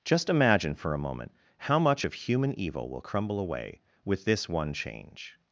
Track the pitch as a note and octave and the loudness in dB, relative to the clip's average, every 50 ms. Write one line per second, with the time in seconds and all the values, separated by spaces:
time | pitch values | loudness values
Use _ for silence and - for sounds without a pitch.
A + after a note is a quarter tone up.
0 | _ - D#3+ E3+ - - F3+ D3+ C3+ A#2 G#2+ F#2+ - D2+ D2 - - D#2+ D2+ C#2+ | _ 2 2 2 4 2 4 6 8 8 6 6 4 0 -4 -2 -2 -2 -2 -2
1 | D2 C#2 C2 A#1+ A#1 - _ _ _ _ _ _ - - C#3+ D#3+ E3+ D3 C#3 - | -2 -4 -6 -8 -10 -14 _ _ _ _ _ _ -2 0 2 4 4 4 2 2
2 | - E2+ - - - - A#2+ B2+ C3+ C#3 - - G2 D#2+ - C2+ A#1+ B1+ C2 B1+ | 0 -4 -4 -6 -2 -2 0 0 0 -2 -2 -4 -6 -4 -4 -6 -6 -6 -8 -10
3 | - - - G2+ G#2 G#2 G#2 G2+ G2 E2+ C#2+ A#1+ A1+ G#1 - _ _ _ _ _ | -8 -4 -4 -2 -2 -2 -2 -2 -2 -4 -4 -6 -6 -10 -12 _ _ _ _ _
4 | _ G2+ G2 - - A2 A2 G#2 - - E2+ D#2+ D2+ D2+ D2 - - B1 A1 A1 | _ -2 -2 0 2 0 0 0 0 -2 0 0 0 0 -4 -6 -8 -10 -10 -14
5 | - - - - - - - _ _ _ | -16 -18 -18 -18 -18 -18 -20 _ _ _